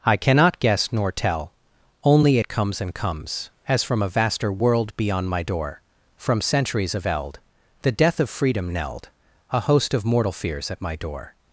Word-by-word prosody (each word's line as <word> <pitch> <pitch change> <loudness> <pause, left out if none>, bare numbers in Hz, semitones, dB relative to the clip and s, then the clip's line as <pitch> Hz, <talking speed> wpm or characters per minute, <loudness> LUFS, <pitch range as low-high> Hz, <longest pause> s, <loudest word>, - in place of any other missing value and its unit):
I - - +4
cannot 150 +6 +5
guess 110 0 +2
nor 105 -5 -1
tell; 85 -10 -3 0.5
only 145 -3 +6
it 115 - +1
comes 100 -2 -2
and 90 -2 -6
comes, 85 -7 -5 0.2
As - - +2
from 120 -4 -1
a 100 - +1
vaster 110 +1 0
world 115 +1 +1
beyond 95 -4 -2
my 90 -2 -2
door, 75 -4 -5 0.4
From 120 -4 0
centuries 120 - 0
of - - -5
eld, - - -4 0.4
the 135 - +2
death 160 +8 +3
of 150 -7 +1
freedom 105 -10 -1
knelled, 80 -6 -6 0.4
A - - +1
host 145 -2 +3
of 120 -6 0
mortal 115 -3 +2
fears 80 -4 -6
at - - -9
my 80 - -5
door. 75 -3 -10
105 Hz, 180 wpm, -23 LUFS, 90-125 Hz, 0.5 s, only